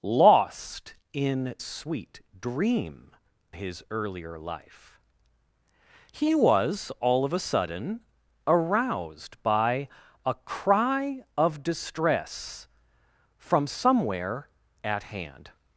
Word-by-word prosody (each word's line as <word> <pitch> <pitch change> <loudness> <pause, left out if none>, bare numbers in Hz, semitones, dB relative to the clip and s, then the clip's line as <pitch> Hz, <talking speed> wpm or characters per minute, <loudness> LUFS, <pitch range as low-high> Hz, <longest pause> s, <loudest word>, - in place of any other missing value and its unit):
Lost - - +5 0.2
in 135 -3 -1
sweet - - -8 0.2
dream 125 - -2 0.4
his 90 -4 -9
earlier 90 -7 -6
life, 80 0 -12 1.1
he 310 +2 +1
was 205 -8 +4
all 125 +2 +3
of 140 +6 -1
a - - +1
sudden 185 - -2 0.5
aroused 165 - +1
by 115 +5 +2 0.4
a - - +1
cry 260 +7 +1
of 155 -1 +2
distress 165 0 -2 0.7
from 145 - +1
somewhere 135 - +1 0.4
at 105 -1 -2
hand. 85 -10 -11
135 Hz, 90 wpm, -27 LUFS, -, 1.1 s, Lost